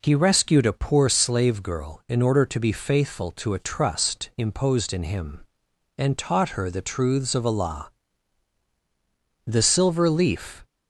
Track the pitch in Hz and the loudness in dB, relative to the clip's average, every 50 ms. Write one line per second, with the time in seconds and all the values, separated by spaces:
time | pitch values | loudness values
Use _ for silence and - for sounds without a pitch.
0 | - 147 147 143 165 190 190 - - - 170 143 117 110 95 _ - - 147 143 | 2 2 2 4 4 4 4 2 2 4 4 4 4 4 0 _ -2 2 4 4
1 | 139 123 - - - - 120 120 123 123 113 101 92 92 87 80 73 76 78 - | 4 4 2 2 0 2 2 2 2 2 0 -2 -6 -6 -6 -6 -6 -10 -14 -16
2 | _ - 123 120 123 127 135 143 131 - - 117 113 110 104 - - - 139 143 | _ -2 0 2 2 4 4 4 2 2 0 0 0 0 -2 -2 -2 0 0 0
3 | 143 - - - 95 85 - - - 113 98 92 _ - - - 156 107 - - | 0 -2 -4 -6 -8 -8 -8 -6 -4 -4 -4 -4 _ -8 -4 -2 -2 -2 0 -2
4 | - - - _ - - _ - 113 107 - - 135 139 131 120 101 - - 92 | -2 -4 -4 _ -12 -12 _ -4 -4 -4 -2 -2 0 0 0 0 0 -2 -4 -6
5 | 82 78 104 95 82 73 71 76 - _ _ _ _ _ _ _ _ _ _ - | -4 -4 -4 -6 -6 -8 -12 -14 -18 _ _ _ _ _ _ _ _ _ _ -4
6 | 135 139 135 - - - 170 185 185 - - - 95 92 90 95 - - - - | -2 -2 -2 -2 -4 -2 0 0 0 0 -2 -4 -4 -4 -4 -6 -8 -6 -4 -2
7 | 127 127 131 139 131 - - 127 117 120 113 104 92 82 76 71 - - _ _ | 0 0 0 0 -2 -2 -2 0 0 0 0 0 -2 -2 -4 -10 -12 -14 _ _
8 | _ _ _ _ _ _ _ _ _ _ _ _ _ _ _ _ _ _ _ _ | _ _ _ _ _ _ _ _ _ _ _ _ _ _ _ _ _ _ _ _
9 | _ _ _ _ _ _ _ _ _ 113 110 117 - - - 175 185 185 165 165 | _ _ _ _ _ _ _ _ _ -2 0 2 2 2 2 4 2 2 2 2
10 | 170 165 156 160 180 139 87 - - - - - - _ _ _ _ | 2 2 2 2 2 0 0 -4 -8 -16 -16 -18 -20 _ _ _ _